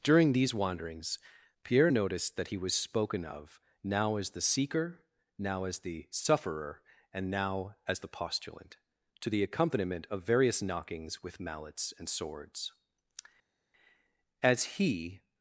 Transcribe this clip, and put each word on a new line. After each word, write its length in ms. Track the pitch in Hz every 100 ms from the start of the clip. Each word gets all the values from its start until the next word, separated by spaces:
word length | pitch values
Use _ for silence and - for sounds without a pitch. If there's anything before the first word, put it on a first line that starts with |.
During 300 | - 160 156
these 200 | 127 131
wanderings, 640 | 110 98 87 82 82 78 - - - _ _
Pierre 280 | - 123 156
noticed 480 | 123 98 90 - -
that 120 | 90
he 80 | 98
was 180 | 92
spoken 500 | - - 113 107 101
of 340 | 80 76 76 - _ _
now 340 | 98 101 107 107
as 140 | 95
the 100 | 87
"Seeker," 640 | - - 143 160 170 175 _ _ _ -
now 280 | 101 95
as 160 | 95 90
the 260 | 92 82 -
"Sufferer," 760 | - - 151 92 78 76 73 _ - _
and 160 | 95 95
now 460 | 98 98 95 95 -
as 140 | - 95
the 80 | 87
"Postulant," 680 | - 85 - - - - - _ _ _ _
to 100 | 117
the 140 | 104
accompaniment 640 | 98 - 165 117 90 87 -
of 140 | 101
various 400 | 87 120 131 -
knockings 580 | 98 87 - 82 80 -
with 200 | 90 -
mallets 520 | 87 78 78 - - -
and 120 | 82
swords. 640 | - 80 76 73 - - _ _ _ _ - - _ _ _ _ _ _ _ _ _ _ _
As 380 | 127 123 - -
he 400 | 196 92 85 98 _ _